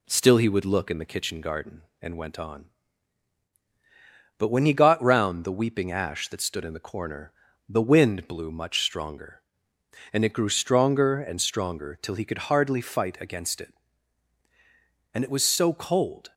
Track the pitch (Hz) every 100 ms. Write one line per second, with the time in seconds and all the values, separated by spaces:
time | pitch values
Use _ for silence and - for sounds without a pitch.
0 | _ - 131 120 113 98 95 98 - 80
1 | 80 95 - 80 82 78 - 78 80 _
2 | 82 85 78 82 80 73 80 _ _ _
3 | _ _ _ _ _ _ _ _ _ _
4 | - - _ _ 107 123 151 143 151 165
5 | 123 123 98 85 85 95 117 113 90 90
6 | 87 73 - - - 101 82 80 - 101
7 | 85 73 76 _ _ _ - 107 113 160
8 | 131 95 - 82 80 82 85 - - 90
9 | 78 71 73 - _ _ _ _ _ -
10 | - 107 110 - 104 - - 127 135 139
11 | 135 135 139 87 - 110 92 80 71 -
12 | - 98 107 - - 147 139 131 - -
13 | 92 - 95 90 85 - - _ _ _
14 | _ _ _ _ _ _ _ _ _ _
15 | _ 110 131 135 - - 170 165 - 180
16 | 117 - -